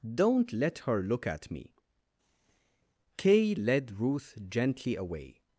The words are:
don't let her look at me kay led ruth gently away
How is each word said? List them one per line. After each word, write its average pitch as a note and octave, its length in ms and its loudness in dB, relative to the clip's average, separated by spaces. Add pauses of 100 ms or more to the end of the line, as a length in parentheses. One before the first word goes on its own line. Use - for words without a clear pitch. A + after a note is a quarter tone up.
don't G#3 480 2
let C#3 280 0
her A2 220 0
look G#2+ 260 -2
at D#2 240 -8
me D#2 220 -10 (1400)
kay G#3 360 4
led A2+ 460 0
ruth C#3 380 -2 (100)
gently A#2+ 480 0
away E2 460 -8 (160)